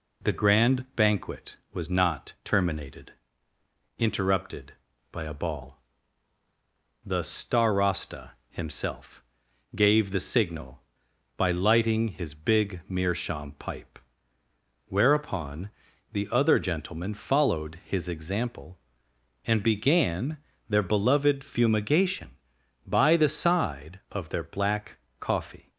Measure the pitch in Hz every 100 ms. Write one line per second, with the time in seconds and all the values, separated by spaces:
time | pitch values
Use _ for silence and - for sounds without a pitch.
0 | _ _ - 87 104 104 120 127 - -
1 | 107 101 - 73 - - _ 92 78 90
2 | 90 76 - - - 101 90 78 71 76
3 | - - _ _ _ _ _ _ _ -
4 | 110 - 95 95 - 73 69 - _ _
5 | _ 87 78 71 85 73 67 - _ _
6 | _ _ _ _ _ _ _ _ _ _
7 | 95 90 82 - - 120 113 98 101 95
8 | - 69 65 - _ - 80 - 90 -
9 | - - _ _ _ _ _ - 104 110
10 | 98 95 - 123 92 80 65 65 _ _
11 | _ _ _ - 92 90 101 117 110 110
12 | 113 87 80 - - 110 101 90 - 92
13 | 92 87 - 76 73 71 - 69 - -
14 | _ _ _ _ _ _ _ _ _ 95
15 | 123 147 - 90 71 76 101 _ _ _
16 | _ 104 101 120 147 127 90 80 - 82
17 | 98 104 - 139 139 80 78 90 - 95
18 | 85 78 78 101 123 - 71 92 _ _
19 | _ _ _ _ - 110 113 104 139 175
20 | 98 85 131 156 _ _ _ 104 95 107
21 | 107 143 143 139 - - 113 107 107 156
22 | 185 - - - _ _ _ _ - 104
23 | 139 165 151 - 170 180 101 69 73 92
24 | _ 101 80 87 80 101 101 104 - -
25 | _ _ - 98 - - _